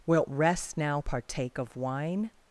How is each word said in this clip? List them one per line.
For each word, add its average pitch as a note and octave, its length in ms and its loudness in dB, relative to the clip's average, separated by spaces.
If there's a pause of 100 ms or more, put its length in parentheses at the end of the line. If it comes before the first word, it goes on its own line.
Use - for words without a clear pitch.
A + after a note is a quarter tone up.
Wilt E3 220 6
rest D#3 500 0
now D3 240 0
partake B2+ 600 -4
of - 180 -6
wine?" D3+ 560 -2 (200)